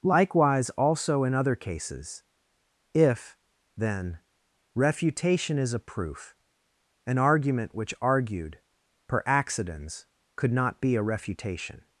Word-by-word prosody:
Likewise 160 -8 +5
also 145 0 +2
in 130 0 +1
other 135 0 +2
cases. 85 -7 -9 0.7
If, 150 -9 +3 0.4
then, 95 -6 -4 0.5
refutation 155 +3 +1
is 125 -3 -1
a 120 - -2
proof, - - -10 0.7
an 125 +1 0
argument 140 -4 +3
which 110 -1 -5
argued 115 - 0 0.5
per - - -1
accidens 90 - -1 0.3
could 130 - 0
not 125 0 0
be 130 -2 +2
a 110 - 0
refutation. 100 -6 -6
130 Hz, 110 wpm, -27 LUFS, 105-140 Hz, 0.7 s, Likewise